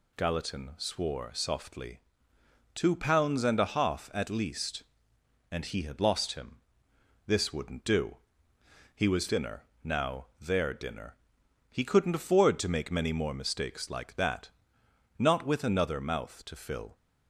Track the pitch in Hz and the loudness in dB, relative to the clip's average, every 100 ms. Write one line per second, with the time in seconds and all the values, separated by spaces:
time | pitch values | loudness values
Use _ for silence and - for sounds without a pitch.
0 | _ - 85 82 - 69 67 78 - - | _ -2 0 0 -2 -10 -12 -10 -10 -4
1 | 82 67 60 - - 73 - - 62 60 | -2 -2 -6 -6 -2 -2 -4 -12 -12 -14
2 | _ _ _ _ _ _ _ - 175 170 | _ _ _ _ _ _ _ 2 2 2
3 | 147 160 147 139 120 110 101 147 123 71 | 4 4 4 2 2 4 2 2 0 0
4 | - 101 98 110 95 - - - _ _ | -6 -4 -2 -2 -2 -4 -8 -8 _ _
5 | _ _ _ _ _ 85 78 98 78 67 | _ _ _ _ _ -6 -4 -4 -4 0
6 | 104 95 - - 60 - _ _ _ _ | 0 2 -4 -8 -12 -20 _ _ _ _
7 | _ _ - 104 - 76 65 64 - 101 | _ _ 0 0 2 -4 -8 -8 2 2
8 | 60 - _ _ _ _ _ - - _ | 2 -8 _ _ _ _ _ -20 -20 _
9 | 104 90 - 104 60 52 _ _ 80 76 | 4 4 2 -2 -2 -10 _ _ -4 -2
10 | 65 65 - _ 76 92 76 62 65 55 | -2 -6 -12 _ -2 0 0 -4 -10 -10
11 | 57 _ _ _ _ _ _ - 127 202 | -16 _ _ _ _ _ _ -4 4 4
12 | 175 165 - 185 185 92 90 85 73 87 | 4 -4 4 6 6 4 0 -2 0 0
13 | 82 80 76 67 67 - 65 - - 64 | 0 0 -2 -4 -6 -4 -6 -6 -8 -8
14 | 62 - 87 57 - _ _ _ _ _ | -8 -2 -2 -2 -12 _ _ _ _ _
15 | _ - 135 170 131 147 127 95 80 71 | _ 2 4 4 0 0 2 2 2 0
16 | 69 78 62 - - 78 - 67 53 _ | -2 -4 -4 -14 -16 -16 -8 -8 -8 _
17 | _ _ | _ _